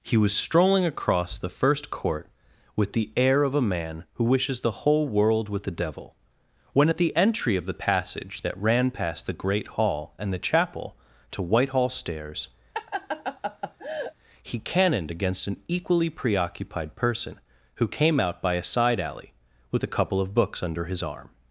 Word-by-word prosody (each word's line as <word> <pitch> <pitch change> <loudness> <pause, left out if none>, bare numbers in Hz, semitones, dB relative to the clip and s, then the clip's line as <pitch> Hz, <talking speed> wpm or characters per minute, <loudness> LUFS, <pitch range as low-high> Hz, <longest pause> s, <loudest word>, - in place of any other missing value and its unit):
He 115 - +2
was 105 -1 +5
strolling 185 - +5
across 90 - 0
the 90 - -5
first 145 +9 +1
court 75 - -3 0.5
with 100 -1 0
the 110 -2 -1
air 130 +3 +5
of 140 -1 +1
a 145 - +3
man 85 -6 -2
who 120 - -1
wishes 130 +1 +2
the 115 -4 -1
whole 150 0 +3
world 110 -1 +3
with 100 -1 -4
the 95 -5 -5
devil, 80 -5 -6 0.6
when 145 +3 +6
at 165 - +2
the 170 -2 +2
entry 195 - +3
of 90 -2 -2
the 95 - -3
passage - - -2
that - - -4
ran 120 +5 +3
past 85 -7 -4
the 90 - -3
Great 100 +4 -1
Hall 75 +2 -1
and 100 -1 -3
the 90 - -2
Chapel - - 0 0.4
to - - -4
Whitehall 125 +6 +3
Stairs, 80 -11 -5 2.0
he 120 - -6
cannoned 155 - +2
against 95 +2 -2
an 100 - -5
equally 175 -1 +1
preoccupied 90 - -3
person 120 -1 -1 0.4
who - - +1
came 155 -1 +3
out 90 -7 -1
by 90 -1 +1
a 90 - -2
side 120 +2 +3
alley 85 -4 -6 0.4
with - - 0
a - - -3
couple 95 - +1
of 95 +1 -2
books - - +2
under 85 -1 -3
his 90 0 -2
arm. - - -8
105 Hz, 175 wpm, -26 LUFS, 90-135 Hz, 2.0 s, when